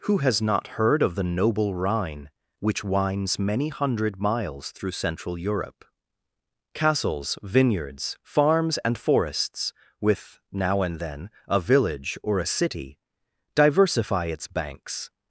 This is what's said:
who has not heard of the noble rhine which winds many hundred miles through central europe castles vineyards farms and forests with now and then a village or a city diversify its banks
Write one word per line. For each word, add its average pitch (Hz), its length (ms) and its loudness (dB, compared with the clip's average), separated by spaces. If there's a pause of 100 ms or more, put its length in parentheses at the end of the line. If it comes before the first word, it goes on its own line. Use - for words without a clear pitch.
who 208 120 4
has 135 240 2
not 107 380 0
heard 131 240 4
of 95 100 0
the 92 100 -2
noble 98 520 0
rhine 90 560 -2 (280)
which 104 240 -2
winds 98 540 0
many 107 320 0
hundred 110 500 -2
miles 98 520 -2
through 95 220 -6
central 87 440 -4
europe 92 480 -4 (880)
castles 98 680 -2
vineyards 95 800 0
farms 160 560 2
and 117 180 -2
forests - 760 0 (260)
with - 400 0 (120)
now 98 300 0
and 87 180 -2
then 80 300 -6 (180)
a 98 120 2
village 87 640 2
or 104 160 0
a 82 80 -2
city 69 500 -4 (560)
diversify 147 720 4
its 80 220 -6
banks - 640 -8 (200)